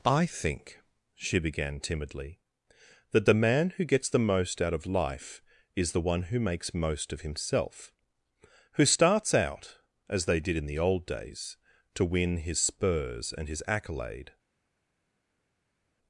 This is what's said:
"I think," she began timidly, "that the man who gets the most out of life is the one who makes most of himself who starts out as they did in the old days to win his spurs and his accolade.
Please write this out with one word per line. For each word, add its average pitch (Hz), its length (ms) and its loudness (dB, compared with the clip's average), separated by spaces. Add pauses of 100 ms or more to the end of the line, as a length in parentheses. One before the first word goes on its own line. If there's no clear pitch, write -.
"I 143 200 4
think," - 540 -4 (340)
she - 240 -2
began 76 420 -2
timidly, 73 600 -8 (720)
"that 107 140 4
the 107 80 8
man 120 380 4
who 170 200 -2
gets 131 160 2
the 123 120 2
most 95 420 2
out 85 120 2
of 78 120 -4
life 85 560 -2 (340)
is 90 180 0
the 90 80 2
one 87 220 0
who 117 160 -2
makes 90 360 -2
most 80 380 -2
of 76 100 -8
himself - 720 -4 (800)
who 151 120 4
starts 185 480 4
out 87 460 0 (280)
as 95 200 -2
they 85 120 4
did 82 160 0
in 76 120 -2
the 73 100 -4
old 87 300 0
days - 500 -10 (380)
to 95 100 2
win 87 320 2
his 82 240 -2
spurs 67 720 -2
and 78 160 -8
his 76 180 -6
accolade. 65 680 -6 (1800)